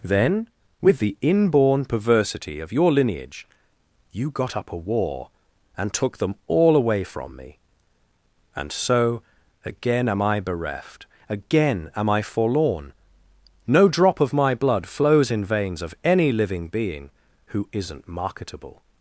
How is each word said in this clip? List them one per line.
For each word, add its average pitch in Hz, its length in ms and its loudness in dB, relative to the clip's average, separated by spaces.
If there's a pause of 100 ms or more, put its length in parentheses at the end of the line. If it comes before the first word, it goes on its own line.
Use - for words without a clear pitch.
Then, 127 440 0 (340)
with 175 180 4
the 107 220 -2
inborn 143 640 2
perversity 107 720 0
of 80 120 -10
your 165 200 2
lineage, 98 540 -2 (640)
you 131 200 -6
got 127 240 -4
up - 160 -6
a 90 60 -8
war, 85 520 -4 (480)
and 101 160 -4
took - 240 -2
them 98 180 -2 (120)
all 165 300 4
away 110 260 0
from 65 320 -12
me. 65 240 -18 (960)
And - 180 -8
so, 120 500 0 (420)
again 123 440 -2
am 101 120 0
I 104 200 0
bereft, 82 680 -8 (220)
again 110 680 0
am 107 140 0
I 104 140 0
forlorn; 113 720 -2 (720)
no 180 220 6
drop 175 320 2
of 139 120 2
my 139 220 2
blood 113 320 0
flows 143 440 2
in 107 140 -2
veins 95 380 -2
of 92 200 -10
any 165 300 2
living 92 360 -2
being 82 420 -6 (360)
who 101 260 -4
isn't 85 340 -8
marketable. 85 760 -10 (180)